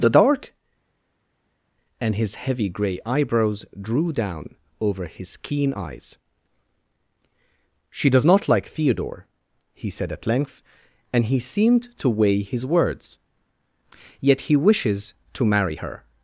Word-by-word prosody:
The - - +6
dark, - - +4 1.4
and 110 -1 0
his 105 -1 -2
heavy 125 -5 -2
grey 95 0 -3
eyebrows 115 -5 0 0.2
drew 155 +9 0
down 100 - -4 0.3
over 100 -4 -2
his 90 +2 -8
keen 145 -1 -2
eyes. - - -9 1.7
"She 140 - +2
does 130 +2 +5
not 185 +6 +5
like - - +4
Theodore," 150 -7 -2 0.5
he - - -6
said - - -3
at - - -9
length, 135 +5 -1 0.5
and 120 -1 +3
he 130 +4 +1
seemed 230 - +2
to 130 - +2
weigh 105 -3 +3
his 115 +5 -4
words. 170 +5 0 1.0
"Yet 135 +2 +3
he 150 - +6
wishes 130 - +3 0.2
to 125 - 0
marry 100 -6 +2
her." 75 - -9
120 Hz, 130 wpm, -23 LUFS, 105-145 Hz, 1.7 s, The